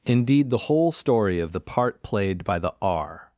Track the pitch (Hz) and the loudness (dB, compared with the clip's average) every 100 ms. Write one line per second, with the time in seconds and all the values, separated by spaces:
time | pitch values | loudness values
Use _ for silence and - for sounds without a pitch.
0 | - 120 120 143 139 120 - 151 170 160 | 2 2 4 2 4 -2 0 2 2 0
1 | - 117 101 90 82 104 - - 123 - | 0 2 2 0 -2 -6 -4 -2 -2 -4
2 | - 107 98 92 90 87 87 - 98 82 | -6 -2 0 -2 -2 -2 -2 -2 -2 -2
3 | 76 82 - | -6 -12 -20